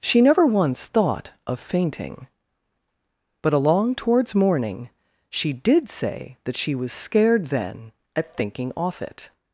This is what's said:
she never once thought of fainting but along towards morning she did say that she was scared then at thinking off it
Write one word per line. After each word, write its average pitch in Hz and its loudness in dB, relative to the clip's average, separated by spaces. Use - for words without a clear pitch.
she - 4
never 294 6
once 190 2
thought 170 0
of 127 -6
fainting 135 -4
but 151 2
along 175 2
towards 240 0
morning 127 0
she - -4
did 240 2
say - -8
that 127 -4
she - -2
was 127 -4
scared 220 0
then 113 -6
at - -6
thinking 135 -6
off 175 -6
it - -14